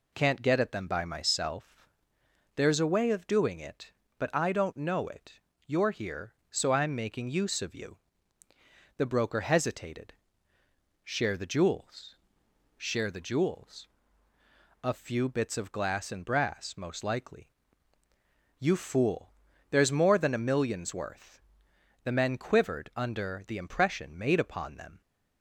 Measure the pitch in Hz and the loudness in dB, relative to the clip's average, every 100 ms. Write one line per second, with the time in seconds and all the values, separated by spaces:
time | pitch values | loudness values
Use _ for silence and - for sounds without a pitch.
0 | _ - 139 127 123 127 120 101 92 90 | _ 0 0 2 2 4 2 -2 -2 -2
1 | 85 78 - - 80 85 - _ _ _ | -2 -4 -2 0 -2 -6 -12 _ _ _
2 | _ _ _ _ _ - 147 151 160 190 | _ _ _ _ _ 2 2 4 2 2
3 | 233 208 - 214 139 85 147 - - _ | 2 0 0 2 2 -2 -12 -14 -20 _
4 | _ _ 131 - 170 196 190 127 151 180 | _ _ -4 0 0 0 -2 -2 -2 -2
5 | 98 - - - _ _ - 151 208 - | -4 -8 -18 -20 _ _ -2 2 2 0
6 | 101 73 101 _ _ - 143 135 151 131 | -6 -6 -10 _ _ 0 2 4 2 -2
7 | 110 - 123 160 202 - 90 - - - | -4 -6 -4 -2 -2 -2 -6 -8 -14 -16
8 | _ _ _ _ _ _ _ - _ - | _ _ _ _ _ _ _ -20 _ -4
9 | 131 123 113 117 120 165 123 - 85 78 | 0 2 2 -2 2 2 2 -6 -12 -14
10 | - _ _ _ _ _ _ _ _ _ | -18 _ _ _ _ _ _ _ _ _
11 | - - 110 95 95 139 180 85 - - | -8 0 0 0 -2 2 2 2 -8 -20
12 | - _ _ _ _ _ _ _ - 117 | -20 _ _ _ _ _ _ _ -4 -2
13 | 107 90 - 123 175 87 - - - _ | -2 -6 -2 0 0 -2 -16 -20 -20 _
14 | _ _ _ _ _ _ _ _ 127 120 | _ _ _ _ _ _ _ _ -4 -4
15 | - 120 127 123 113 - 98 104 98 98 | -2 0 0 0 -2 -4 -6 -2 -2 -2
16 | - 98 87 131 127 - - - 87 - | -4 -10 0 0 0 -4 -12 -10 -10 -6
17 | 101 120 - - - _ _ _ _ _ | -2 -2 -6 -20 -20 _ _ _ _ _
18 | _ _ _ _ _ _ 135 180 - 131 | _ _ _ _ _ _ 0 0 2 2
19 | 120 87 - _ _ _ _ 139 135 143 | 4 0 -10 _ _ _ _ 4 4 6
20 | 175 202 156 120 120 139 131 95 85 90 | 6 6 4 0 2 2 2 -2 -6 -6
21 | 71 - - - _ _ _ _ _ _ | -8 -10 -20 -20 _ _ _ _ _ _
22 | 123 127 127 127 - 220 214 76 - - | -2 2 2 -2 4 4 4 -4 -8 -4
23 | 123 107 95 95 95 104 90 - 190 - | -4 -2 -4 -6 -6 -8 -6 2 2 2
24 | 71 82 113 170 - 92 76 65 - - | -10 -4 2 2 2 -4 -8 -10 -16 -20
25 | _ _ _ _ | _ _ _ _